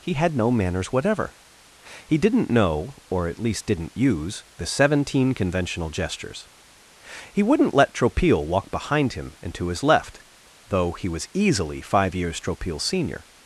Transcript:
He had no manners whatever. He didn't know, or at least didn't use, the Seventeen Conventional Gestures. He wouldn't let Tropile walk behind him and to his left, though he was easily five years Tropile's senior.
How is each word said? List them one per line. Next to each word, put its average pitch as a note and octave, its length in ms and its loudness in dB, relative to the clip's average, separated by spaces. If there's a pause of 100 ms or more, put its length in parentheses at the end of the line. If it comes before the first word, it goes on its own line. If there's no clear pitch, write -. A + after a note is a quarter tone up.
He F3+ 120 -4
had D#3 220 0
no A#2+ 160 4
manners F#2 400 0
whatever. E3+ 460 0 (680)
He D#3+ 100 2
didn't G#3+ 320 2
know, F#2+ 460 2 (140)
or F2+ 180 0
at E2+ 120 -6
least A2 260 -4
didn't E2 300 -2
use, F#2+ 480 0 (140)
the E2+ 80 -8
Seventeen C#3 680 0
Conventional F2+ 560 -4
Gestures. - 600 -8 (840)
He G3+ 100 2
wouldn't C#4 300 4
let C3+ 200 4
Tropile A2+ 520 2
walk F2 260 -2
behind C#3 420 -2
him C2+ 280 -10
and F2 140 -8
to F2+ 120 -4
his F2 160 -4
left, - 380 2 (480)
though F2+ 220 2
he - 160 -8
was E2 260 -6
easily G2 480 0
five G2 320 2
years F2 260 -4
Tropile's D#2+ 440 -6
senior. D#3+ 420 -4 (200)